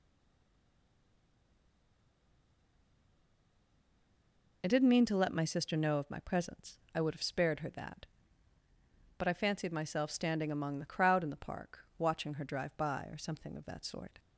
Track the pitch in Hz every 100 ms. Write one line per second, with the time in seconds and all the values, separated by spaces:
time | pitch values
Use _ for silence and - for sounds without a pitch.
0 | _ _ _ _ _ _ _ _ _ _
1 | _ _ _ _ _ _ _ _ _ _
2 | _ _ _ _ _ _ _ _ _ _
3 | _ _ _ _ _ _ _ _ _ _
4 | _ _ _ _ _ _ 185 254 254 247
5 | 240 196 190 165 160 175 - 156 156 147
6 | 143 - - 185 170 - - - _ 165
7 | 160 160 - - 170 147 151 - - -
8 | - _ _ _ _ _ _ _ _ -
9 | - _ 180 175 208 202 180 165 156 156
10 | 151 - 170 160 151 147 143 143 147 -
11 | 185 185 156 139 - - - - - -
12 | 160 160 151 147 139 139 139 - 151 135
13 | - 156 - - 151 147 - - - -
14 | - - _